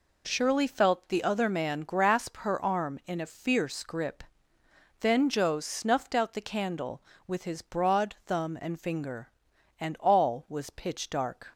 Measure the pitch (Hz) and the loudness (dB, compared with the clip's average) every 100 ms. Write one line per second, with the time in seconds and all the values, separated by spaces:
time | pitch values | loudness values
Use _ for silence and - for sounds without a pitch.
0 | _ _ - - 254 277 277 - 196 185 | _ _ -6 0 2 4 0 4 4 4
1 | _ 180 - 208 226 180 160 147 156 185 | _ 0 0 0 0 0 -2 -4 -2 2
2 | 190 233 - - 214 190 - 185 151 139 | 4 4 0 -8 -4 -2 0 -2 -2 -6
3 | - 175 160 - - 254 143 - - 160 | -8 -8 -8 -6 0 0 0 -6 -8 -4
4 | 151 - - _ _ _ _ _ _ _ | -6 -6 -20 _ _ _ _ _ _ _
5 | 220 233 285 233 175 151 - - 220 262 | 2 4 4 2 2 0 -4 -6 0 0
6 | - 247 220 - - 214 190 165 127 120 | 2 -2 -2 -4 -6 -4 -4 -4 -6 -8
7 | _ - - 180 - 165 - 170 180 196 | _ -20 -8 -6 -6 -10 -6 0 2 2
8 | 208 - - 175 160 160 160 170 175 165 | 0 -8 -4 -2 -2 -6 -6 -6 -4 -4
9 | 143 120 117 _ _ _ _ _ 160 156 | -6 -8 -12 _ _ _ _ _ -8 0
10 | 180 196 143 120 - 151 139 - 185 - | 4 6 4 0 -8 -8 -8 -8 -8 -6
11 | - 147 127 - - | -4 -2 -4 -6 -20